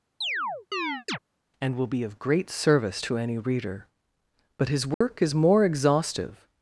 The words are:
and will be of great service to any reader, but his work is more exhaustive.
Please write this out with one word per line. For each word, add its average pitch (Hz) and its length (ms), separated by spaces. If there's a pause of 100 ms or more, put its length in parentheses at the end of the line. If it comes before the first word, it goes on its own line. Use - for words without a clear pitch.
(1600)
and 131 140
will 127 120
be 120 160
of 107 160
great 160 300
service 123 520
to - 160
any 117 220
reader, 110 480 (720)
but 131 120
his 135 180
work 185 340
is 151 140
more 185 300
exhaustive. 143 840 (160)